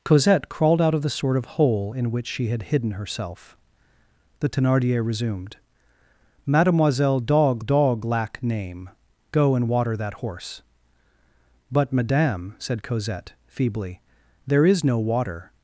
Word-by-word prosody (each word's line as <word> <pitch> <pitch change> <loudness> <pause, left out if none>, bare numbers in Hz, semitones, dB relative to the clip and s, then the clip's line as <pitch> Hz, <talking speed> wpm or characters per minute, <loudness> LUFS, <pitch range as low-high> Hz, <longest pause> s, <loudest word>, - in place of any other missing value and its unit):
Cosette 155 +6 +5
crawled 160 +2 +3
out 160 -1 +3
of 155 -2 0
the 150 - 0
sort 130 -2 -1
of 125 - -3
hole 110 -10 0
in 120 -1 -3
which 120 0 -4
she 125 - -3
had 115 -1 -3
hidden 120 -3 -1
herself. 100 -2 -9 0.8
The 145 - 0
Thénardier 130 -4 +1
resumed: 110 -3 -5 0.9
"Mademoiselle 145 -4 +3
Dog 130 -3 +2
Dog 125 -1 +1
lack 115 +1 -3
name, 95 -6 -5 0.4
go 145 -3 +4
and 120 -2 0
water 120 -2 0
that 105 -2 -6
horse." - - -9 1.1
"But, 140 0 +1
Madame," 125 - 0
said 120 -5 -5
Cosette, 110 -7 -6 0.2
feebly, 100 - -4 0.5
"there 145 +1 +5
is 185 0 +5
no 130 -5 +2
water." 110 -6 -3
125 Hz, 140 wpm, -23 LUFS, 110-145 Hz, 1.1 s, Cosette